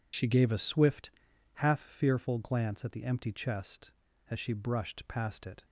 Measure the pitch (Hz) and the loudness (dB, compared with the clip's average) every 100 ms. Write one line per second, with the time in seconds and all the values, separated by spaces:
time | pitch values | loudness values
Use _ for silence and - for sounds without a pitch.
0 | _ - 123 127 123 110 - 156 147 - | _ -2 4 6 6 4 0 6 4 4
1 | - _ _ _ _ - 147 151 - - | -18 _ _ _ _ 0 2 2 -4 0
2 | 139 127 - 120 - 123 113 104 113 113 | 2 2 0 -4 -2 -2 0 -4 -8 -6
3 | 123 123 117 - - 104 - - - _ | -4 -2 -4 -6 -4 -4 -8 -14 -18 _
4 | _ _ _ 113 - 107 117 120 - - | _ _ _ -6 -4 -4 -2 -2 -4 -10
5 | - 123 110 - 95 87 _ | -10 -6 -6 -6 -12 -14 _